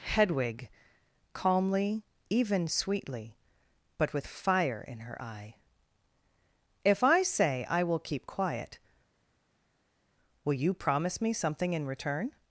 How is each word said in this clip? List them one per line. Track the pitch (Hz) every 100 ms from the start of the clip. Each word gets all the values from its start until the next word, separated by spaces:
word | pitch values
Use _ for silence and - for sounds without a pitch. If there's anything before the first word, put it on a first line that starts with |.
Hedwig: | - 214 202 143 120 117 120 - _ _ _ _ _
Calmly, | - 185 185 190 196 202 214 _ _ _
even | 226 214 196 165
sweetly, | - - 202 - 123 110 - _ _ _ _ _ -
but | 151
with | 147
fire | - - - 185 156 107
in | - 113
her | 113 -
eye. | 120 107 104 - _ _ _ _ _ _ _ _ _ _ _ _
If | 202 196
I | 254 349
say | 359 - 165 127 113
I | 175
will | 175 165
keep | - 139
quiet, | - - 190 117 - - _ _ _ _ _ _ _ _ _ _ _ _ _ _ _ _
will | 147
you | 135 156
promise | 190 - 143 165 -
me | 226
something | 226 160 151 180
in | 165 139
return? | 131 151 147 240 - _